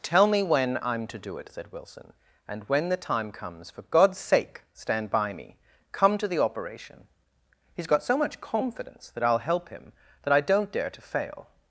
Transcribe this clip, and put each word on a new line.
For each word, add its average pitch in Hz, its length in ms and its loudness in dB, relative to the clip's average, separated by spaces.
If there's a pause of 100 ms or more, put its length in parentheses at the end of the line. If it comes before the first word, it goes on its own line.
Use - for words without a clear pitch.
"Tell 180 240 6
me 208 160 2
when 135 400 2
I'm 117 260 -2
to 110 120 -12
do 95 180 -8
it," 71 120 -12
said - 220 -12
Wilson, - 420 -16 (340)
"and 107 160 -8
when 143 260 0
the 180 80 0
time 113 340 -4
comes, 87 380 -12
for - 140 -16
God's 185 340 4
sake, - 460 -2 (100)
stand 110 380 -4
by 107 200 0
me. 73 260 -14 (340)
Come 202 260 4
to 208 100 -4
the 175 120 -2
operation. 110 680 -4 (680)
He's 165 140 -6
got - 160 4
so 254 140 2
much - 240 -2
confidence - 680 -6
that 117 120 -2
I'll 117 140 4
help 170 320 -2
him 64 240 -16 (300)
that 143 100 4
I 143 80 6
don't 196 300 2
dare 80 180 -2
to - 120 -14
fail." - 500 -8 (180)